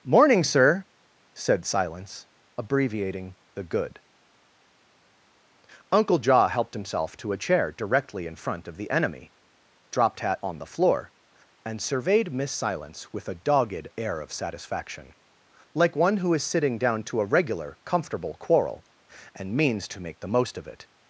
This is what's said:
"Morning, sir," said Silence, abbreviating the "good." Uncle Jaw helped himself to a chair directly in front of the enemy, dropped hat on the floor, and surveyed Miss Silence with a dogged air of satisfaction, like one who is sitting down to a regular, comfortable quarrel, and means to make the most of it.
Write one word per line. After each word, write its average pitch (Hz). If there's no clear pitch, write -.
"Morning, 202
sir," 147
said 95
Silence, 92
abbreviating 104
the 101
"good." 85
Uncle 208
Jaw 120
helped 110
himself 92
to 104
a 98
chair 107
directly 104
in 80
front 87
of 82
the 104
enemy, 120
dropped 117
hat 95
on 85
the -
floor, 160
and 110
surveyed 175
Miss 135
Silence 78
with -
a 98
dogged 101
air 101
of 76
satisfaction, 82
like 165
one 185
who 175
is 143
sitting 143
down 113
to 113
a 104
regular, 107
comfortable 85
quarrel, 107
and 98
means 120
to -
make 85
the 92
most 120
of 73
it. -